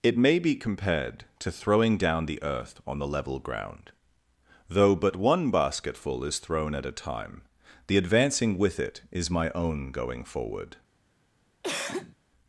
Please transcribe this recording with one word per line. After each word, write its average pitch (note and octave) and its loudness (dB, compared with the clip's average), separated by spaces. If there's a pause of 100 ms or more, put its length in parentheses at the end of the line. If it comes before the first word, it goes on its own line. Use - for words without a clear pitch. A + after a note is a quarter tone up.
It A#2 4
may C#3+ 6
be E3 2
compared F2 -2 (120)
to - -6
throwing A2 4
down E2 0
the D2+ -6
earth C2 -6
on C#2+ -6
the C#2+ -4
level C#2+ -4
ground. A1 -10 (760)
Though G2+ 6
but F#2 0
one C3+ 2
basketful C#2 -2
is D2 -4
thrown D#2 -2
at C2+ -6
a C2 -6
time, A#1 -10 (420)
the G2 4
advancing A2 2
with F#2+ 0
it - -6 (100)
is E2+ -4
my E2 0
own D2+ -4
going B1 -6
forward.' G#1+ -8 (1700)